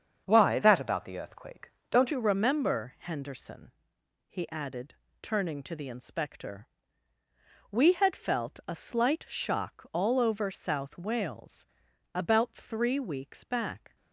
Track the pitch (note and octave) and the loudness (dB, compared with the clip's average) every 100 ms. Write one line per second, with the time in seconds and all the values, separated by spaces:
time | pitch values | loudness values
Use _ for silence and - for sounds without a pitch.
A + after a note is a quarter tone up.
0 | _ _ - A3 E3 A#2 G#3+ F3 A2 F#2+ | _ _ 6 6 8 6 6 6 2 -2
1 | - F#2 E2+ - - - - _ _ A#3+ | -2 -8 -8 -12 -16 -16 -20 _ _ 2
2 | B3+ C#4 A3 G3 A3 D4+ A3 B2 A#2 - | 4 0 0 2 2 0 0 -2 -4 -12
3 | - D#3 C#3 C3 - - - _ _ _ | -8 -6 -6 -10 -12 -16 -18 _ _ _
4 | _ _ _ - E3 D#3+ C#3 B2+ C3 - | _ _ _ -8 -6 -6 -6 -6 -10 -16
5 | _ _ - G#3+ F3+ C#3+ - D#3 C#3 A#2+ | _ _ -4 -2 -2 -4 -8 -8 -8 -10
6 | - - D3+ - A2+ G2+ - _ _ _ | -8 -6 -6 -6 -10 -10 -14 _ _ _
7 | _ _ _ _ _ - - G#3 D#4 F4+ | _ _ _ _ _ -20 -4 4 4 6
8 | F#4+ - - C3 A#2+ - - D#3+ - A#3 | 2 0 -2 -2 -2 -8 -10 -10 -4 0
9 | B3 D#4 - - - C#3 F#2 - - E3+ | 0 0 -6 -8 -2 -2 -2 -10 -8 -2
10 | G3+ C4 A#3 G#3 G3+ - - D3 C#3 - | 0 2 0 0 -4 -4 -4 -2 -4 -8
11 | F3+ A#3 E3+ G2+ - - - _ _ _ | -4 -2 -4 -6 -14 -20 -20 _ _ _
12 | _ F3+ F3+ A3 A#3+ - - A3 A#3+ C#4 | _ -6 2 4 2 -6 -10 -2 0 0
13 | A3 C3+ C#3 - - A#3+ G3 G2+ - _ | -2 -4 -6 -16 -6 -4 -4 -8 -16 _
14 | _ | _